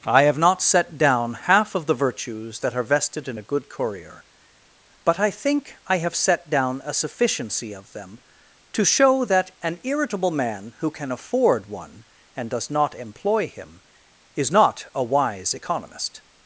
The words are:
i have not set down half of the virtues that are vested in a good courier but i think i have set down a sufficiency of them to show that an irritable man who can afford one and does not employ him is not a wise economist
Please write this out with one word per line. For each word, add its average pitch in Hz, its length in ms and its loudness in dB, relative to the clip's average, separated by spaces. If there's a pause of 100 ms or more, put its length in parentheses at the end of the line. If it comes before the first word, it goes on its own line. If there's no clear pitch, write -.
i 123 180 6
have 143 140 4
not 175 260 2
set 170 340 2
down 123 360 2
half 196 420 2
of 160 100 -2
the 156 80 2
virtues 117 680 -4
that 123 140 -2
are 123 80 0
vested 143 440 -2
in 120 100 -8
a 107 80 -10
good 135 260 -4
courier 101 560 -8 (760)
but 165 160 2
i 208 100 2
think 285 460 -2 (120)
i 190 100 2
have 165 180 -2
set - 340 0
down 135 360 0
a 143 80 -6
sufficiency 123 840 -2
of 98 160 -18
them 101 300 -14 (500)
to 214 140 0
show 262 400 4
that 185 260 2 (100)
an 170 220 -4
irritable 247 480 -2
man 113 480 -4
who 160 100 -2
can 143 220 -6
afford 131 560 2
one 95 400 -14 (300)
and 117 160 -6
does 120 180 -4
not 147 240 0
employ 160 540 -4
him 82 340 -16 (540)
is 135 160 -2
not 170 420 4
a 135 100 -2
wise 117 520 -2
economist - 680 -8 (240)